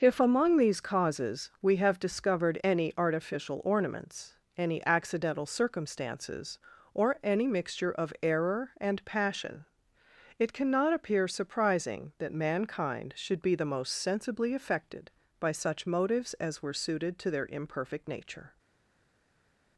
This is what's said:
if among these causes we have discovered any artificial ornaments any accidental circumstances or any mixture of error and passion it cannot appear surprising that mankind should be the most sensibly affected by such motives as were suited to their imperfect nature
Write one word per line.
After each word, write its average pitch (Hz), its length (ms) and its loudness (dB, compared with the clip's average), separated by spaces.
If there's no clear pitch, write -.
if 254 180 6
among 269 380 6
these 220 240 4
causes 143 680 0
we 196 140 6
have 190 240 4
discovered 175 640 0
any 170 340 2
artificial 156 640 -2
ornaments - 720 0
any 170 260 0
accidental 165 640 2
circumstances - 1120 -4
or 226 280 2
any 208 220 2
mixture 180 460 -2
of 160 200 -4
error 175 540 0
and 202 280 -2
passion 202 580 -4
it 226 140 0
cannot 269 380 2
appear 208 360 2
surprising 175 920 0
that - 160 -6
mankind 156 840 -2
should - 280 -4
be 185 100 2
the 160 120 0
most 135 280 -2
sensibly 233 640 -2
affected - 560 -4
by 165 120 2
such 156 340 -4
motives 196 540 0
as 160 240 -4
were 143 100 -4
suited 165 460 -4
to 196 100 -2
their 143 220 -2
imperfect 147 580 -6
nature 151 460 -10